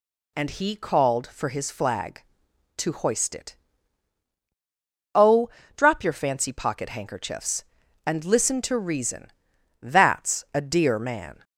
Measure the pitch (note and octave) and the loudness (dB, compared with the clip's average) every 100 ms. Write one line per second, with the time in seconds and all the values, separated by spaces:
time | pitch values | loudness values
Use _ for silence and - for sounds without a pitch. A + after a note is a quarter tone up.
0 | _ _ _ - D3 - G3 G#3+ - E3 | _ _ _ -8 -8 -4 -6 -6 0 4
1 | C3 A#2+ C3 - C#3+ C#3 C#3 - C#3 A2 | 4 2 -4 -8 -6 -4 -8 -2 -2 -2
2 | E2+ - _ _ _ _ _ - F3+ C#3+ | -6 -12 _ _ _ _ _ -6 -6 -2
3 | D3+ A2 - - - - _ _ _ _ | -2 -2 -6 -8 -16 -20 _ _ _ _
4 | _ _ _ _ _ _ _ _ _ _ | _ _ _ _ _ _ _ _ _ _
5 | _ - G#3+ A3+ A#3 - - - D4 D#4 | _ 6 6 6 2 -10 -20 2 2 4
6 | F3 C#3 C#3 C3+ - - A#2+ G#2+ F2+ A#2+ | -2 -2 -4 -2 -6 -4 -4 -4 -8 -10
7 | G2 G2 - - - - _ _ _ _ | -10 -12 -8 -6 -6 -6 _ _ _ _
8 | - D#3+ E3 A#3 - C4 - B3 F3+ D3 | -4 -4 2 2 2 -2 -2 -4 -2 -4
9 | A#2+ - - _ _ _ _ _ A#2 E3+ | -4 -8 -16 _ _ _ _ _ 2 6
10 | E3 - - - - D3 C#3+ E3+ D3+ G#2+ | 6 4 -4 -6 -4 -6 0 2 2 0
11 | B2 A2+ D#2+ - _ | -4 -8 -12 -18 _